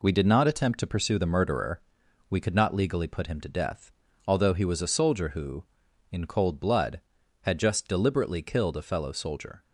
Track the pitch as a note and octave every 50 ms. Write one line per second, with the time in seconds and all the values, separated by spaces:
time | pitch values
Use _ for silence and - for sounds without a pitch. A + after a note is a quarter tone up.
0 | - G2 F#2 G2+ F#2+ G2+ G#2+ B2 D3 D3+ D3 - C#3 B2 A#2+ - - - - G#2+
1 | - - A2 F#2+ F2 E2+ E2+ F2+ F#2 E2+ D2 B1 G1+ B1 E2 - _ _ _ _
2 | _ _ _ _ _ _ F#2+ F#2 - - E2+ G#2 G#2+ G2 F#2 G2+ F#2+ E2+ F2 F2
3 | E2+ D#2 - - E2+ D#2+ E2 D2+ - C#2+ - F2+ D#2 - - - - - _ _
4 | _ _ _ _ _ - G2 F2+ G2+ G2 F2+ F2+ G2+ F2 F2 D#2+ F2+ - - -
5 | D#3+ D#3+ C#3+ G2 F2 D#2 - E2 D2 C#2 C2+ F2+ - _ _ _ _ _ _ _
6 | _ _ - F2+ E2+ - - G#2+ G2 F2+ D#2 C#2 - G2+ A#2+ G#2+ D2 A1+ - -
7 | _ _ _ _ _ _ _ _ _ G2 F2+ D#2+ - G#2+ G2 - - - G2 F2+
8 | G#2 C#3+ C3 C#3+ A#2 - F2 E2+ D#2 - - B2+ G#2+ E2+ D2 D2 - - F#2 E2
9 | D2 C2+ - - - E2 D2 C#2 - - - - _ _